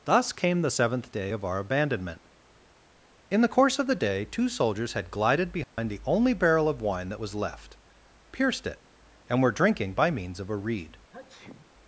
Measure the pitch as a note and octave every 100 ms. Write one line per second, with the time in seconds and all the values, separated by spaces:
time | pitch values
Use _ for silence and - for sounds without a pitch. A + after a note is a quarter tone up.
0 | - G#3 B3+ - F3 F3 D#3 - A#2 B2
1 | A2+ G#2+ G2 G2 F#2+ F#2 G2 C3+ D3 A2+
2 | F2+ E2 _ _ _ _ _ _ _ _
3 | _ _ _ G3+ A#3 - C4+ - C4 B3+
4 | G#2 G2 G#3 - B3 - A#2 G#2 A#2 A2
5 | F#2+ G#2 G#2+ D3 F3+ E3+ - - A2+ G2+
6 | B2+ F#3 B3+ G3+ F3 D#3+ D#3 C#3+ G#2+ F2+
7 | F#2 G#2+ G#2+ G#2 G2 - - - _ _
8 | _ _ _ - C4 - - C#2+ _ _
9 | - _ - B2 C3 A2+ F#3 G#3 F#2+ F#2
10 | D#3+ C3+ F2+ F#2 F#2+ G#2 G#2 A2 D#2+ -
11 | _ A#3+ - - - - - -